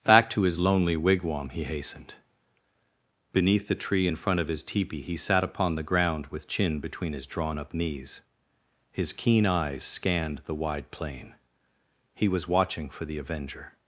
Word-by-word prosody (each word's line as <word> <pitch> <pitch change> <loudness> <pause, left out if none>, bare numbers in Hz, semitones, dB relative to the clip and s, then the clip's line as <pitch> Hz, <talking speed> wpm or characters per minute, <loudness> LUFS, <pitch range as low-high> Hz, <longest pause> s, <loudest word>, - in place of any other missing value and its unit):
Back 115 +1 +9
to 110 - +1
his 90 -3 +2
lonely 90 -2 +3
wigwam 80 -5 +1
he - - -5
hastened. 75 -3 -7 1.2
Beneath 100 +2 +4
the - - +1
tree 95 -2 +1
in 85 -3 +2
front 95 +2 0
of 85 - 0
his 80 -2 -3
teepee 95 -7 -2
he 85 +6 -5
sat 95 +1 +3
upon 95 -2 0
the 80 - -3
ground 80 -3 +1
with - - -9
chin 80 -7 +1
between 80 +2 -5
his 70 -1 -8
drawn 80 -1 -3
up 75 - -10
knees. 75 -6 -4 0.7
His - - -2
keen 115 -2 +4
eyes 80 -8 0
scanned 80 -6 -1
the 80 - -4
wide 75 -2 -4
plain. 70 -6 -9 0.8
He 105 - +2
was 95 -3 -1
watching 90 -4 +1
for 80 - -8
the 75 0 -6
avenger. 75 -1 -7
85 Hz, 175 wpm, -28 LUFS, 75-95 Hz, 1.2 s, Back